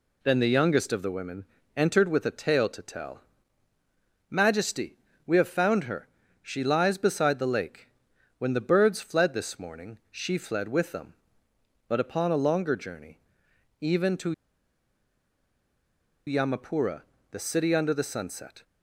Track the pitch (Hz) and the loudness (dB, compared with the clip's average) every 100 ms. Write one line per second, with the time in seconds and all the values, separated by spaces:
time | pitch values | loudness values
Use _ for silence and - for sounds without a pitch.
0 | _ _ 135 127 120 131 165 143 - 110 | _ _ 0 2 4 4 4 2 0 -4
1 | 98 92 90 95 95 _ _ - 160 196 | -4 -6 -8 -12 -16 _ _ -2 2 4
2 | 190 156 123 - - 147 107 - - 85 | 4 2 -2 -4 0 2 0 -4 -14 -12
3 | 73 - _ _ _ _ _ _ _ _ | -12 -14 _ _ _ _ _ _ _ _
4 | _ _ _ 170 208 214 - - 90 _ | _ _ _ 2 4 4 -2 -4 -8 _
5 | _ _ - 175 156 - 185 220 127 90 | _ _ 2 2 2 2 2 2 0 -8
6 | - _ _ _ - 135 135 156 185 190 | -10 _ _ _ -10 -4 0 4 2 2
7 | 202 - 151 135 131 120 82 - - _ | 0 2 2 2 0 0 -2 -12 -20 _
8 | _ _ _ _ 127 123 117 185 214 185 | _ _ _ _ -2 -2 4 4 4 2
9 | - 160 175 117 - - 87 80 92 110 | -2 0 2 0 -8 -12 -14 -12 -14 -16
10 | _ - - 180 - 107 101 143 170 87 | _ -12 -4 -4 -2 -4 0 -2 -2 -8
11 | 73 _ _ _ _ _ _ _ _ 117 | -12 _ _ _ _ _ _ _ _ -2
12 | 123 165 170 156 143 175 170 120 92 82 | 0 -2 0 2 2 0 -2 -4 -6 -14
13 | 76 - _ _ _ _ _ _ 156 175 | -18 -20 _ _ _ _ _ _ -2 0
14 | 190 185 175 160 _ _ _ _ _ _ | 0 -2 -6 -8 _ _ _ _ _ _
15 | _ _ _ _ _ _ _ _ _ _ | _ _ _ _ _ _ _ _ _ _
16 | _ _ - 139 135 131 - 160 113 76 | _ _ -4 -2 0 -2 -2 0 0 -2
17 | _ _ _ 101 - 165 160 165 156 143 | _ _ _ -12 -4 -2 2 2 2 -2
18 | 135 120 85 - 67 - _ _ | -2 -6 -8 -10 -16 -20 _ _